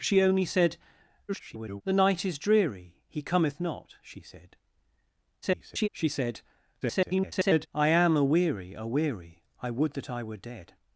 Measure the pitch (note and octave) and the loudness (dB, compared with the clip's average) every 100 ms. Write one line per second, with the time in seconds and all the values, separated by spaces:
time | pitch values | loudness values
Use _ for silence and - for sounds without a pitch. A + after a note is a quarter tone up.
0 | - F#3+ F#3+ F#3+ F3+ F#3+ F3 - _ _ | 4 4 6 2 2 2 2 0 _ _
1 | _ _ - G3 - - - G3+ G3 F#3+ | _ _ -8 -8 -8 -12 -8 -6 0 4
2 | F#3+ F#3 G3 D3 G3+ G#3+ E3+ F#2+ F2+ _ | 4 2 -2 -4 2 4 4 -4 -14 _
3 | _ D3 C#3 F3+ D3+ C#3+ F3 C3+ - - | _ -10 -2 2 2 0 -4 -4 -10 -20
4 | - - - E2+ F2 - _ _ _ _ | -18 -18 -16 -20 -20 -20 _ _ _ _
5 | _ _ _ _ - F3+ - - G#3 - | _ _ _ _ -2 -2 -4 -2 -2 0
6 | D#3 - A#2+ A#2 _ _ _ _ B2 - | -2 0 -4 -4 _ _ _ _ -4 -2
7 | F3+ F#3+ F#3+ - F#3+ D#3+ - D3+ D3+ E3+ | 0 0 0 0 2 2 0 0 2 4
8 | F3 D#3 C#3 E3 F3 G#2 F2+ F2+ A#2 C3+ | 4 4 4 2 2 -2 -8 -8 -4 -2
9 | D#3+ G#2 E2+ E2+ _ _ B2 A#2 D3+ C#3+ | -2 -4 -10 -20 _ _ -6 -2 -2 -2
10 | B2+ A#2+ A2 G#2+ A#2 A#2 - _ _ | -8 -8 -8 -10 -12 -16 -18 _ _